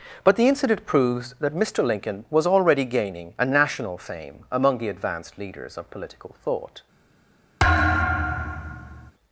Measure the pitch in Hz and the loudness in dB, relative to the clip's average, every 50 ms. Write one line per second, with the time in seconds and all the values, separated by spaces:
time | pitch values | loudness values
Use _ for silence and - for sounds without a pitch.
0 | - - - - _ 190 196 233 233 262 277 269 - 220 220 - - - - 143 | -20 -20 -20 2 _ 4 4 6 4 4 4 2 2 0 0 -2 -2 0 2 4
1 | 127 123 123 123 120 - - _ 151 143 151 170 214 - - - 165 123 110 101 | 4 4 0 -2 -6 -10 -8 _ -4 -4 0 -2 -2 -2 0 0 0 0 0 -2
2 | - 110 101 98 117 _ 151 156 156 175 190 196 185 170 147 139 135 123 123 123 | -2 -6 -8 -8 -8 _ 0 2 4 4 4 4 6 6 4 4 2 0 -2 -2
3 | 107 98 90 85 85 85 - - 123 123 135 143 143 - - - 123 98 90 90 | -2 -2 -6 -10 -12 -14 -4 -2 0 2 4 4 4 2 0 -6 -6 -6 -8 -8
4 | - - 92 82 78 71 - - - _ - 127 131 139 131 117 117 107 95 95 | -10 -12 -10 -10 -10 -14 -16 -20 -12 _ -2 2 2 2 2 2 -4 -6 -4 -4
5 | - 98 87 82 85 - - - 101 95 - 73 64 71 - 85 82 _ - 104 | -4 -4 -4 -4 -8 -12 -12 -12 -12 -10 -10 -12 -14 -12 -12 -14 -14 _ -12 -12
6 | 90 - - _ - - - _ _ 156 131 - - - _ - _ _ _ _ | -12 -12 -12 _ -20 -20 -20 _ _ -4 -4 -4 -6 -12 _ -20 _ _ _ _
7 | _ _ _ _ _ _ _ _ _ _ _ _ - - 87 87 85 - 82 - | _ _ _ _ _ _ _ _ _ _ _ _ 4 4 4 4 2 2 2 2
8 | - 85 82 - - 80 - - - 78 78 - - - - - - - - - | 0 0 0 -2 -2 -4 -4 -6 -8 -8 -10 -12 -12 -14 -14 -16 -16 -18 -18 -20
9 | - - _ _ _ _ | -20 -20 _ _ _ _